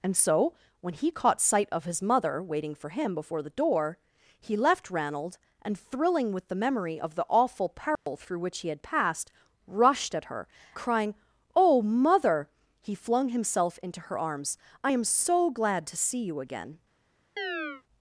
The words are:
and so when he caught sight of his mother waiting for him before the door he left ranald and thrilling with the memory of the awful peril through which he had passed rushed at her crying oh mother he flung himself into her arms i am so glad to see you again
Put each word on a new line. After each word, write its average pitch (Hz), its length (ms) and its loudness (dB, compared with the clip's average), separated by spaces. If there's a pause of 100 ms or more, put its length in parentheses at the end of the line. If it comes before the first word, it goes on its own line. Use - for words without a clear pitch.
and 185 120 0
so 190 380 4 (280)
when 175 120 -6
he 294 180 -2
caught - 300 2
sight 208 300 2
of 165 140 -4
his 175 160 -4
mother 190 400 0
waiting 151 340 -6
for 147 140 -12
him 190 240 -4
before 156 280 -4
the 143 100 -10
door 175 460 0 (420)
he 214 180 -4
left 302 340 2
ranald 151 460 -4 (260)
and 208 140 -4
thrilling 285 540 0
with 185 160 -6
the 185 80 -6
memory 196 440 -2
of 156 140 -6
the 165 160 -2
awful 220 400 2
peril - 480 -6
through 180 220 -8
which 175 200 -6
he 170 100 -4
had 151 120 -6
passed 202 500 -2 (360)
rushed 233 480 2
at 156 100 -4
her 113 220 -8 (280)
crying 214 400 -2 (400)
oh 330 260 8
mother 220 680 4 (320)
he 208 140 -8
flung 240 360 0
himself 208 520 0
into 175 200 -10
her - 160 -8
arms 147 380 -6 (280)
i 277 80 2
am 254 120 2
so 349 480 2
glad 208 360 -2
to - 100 -12
see - 260 -2
you 156 200 -4
again 131 380 -10 (1200)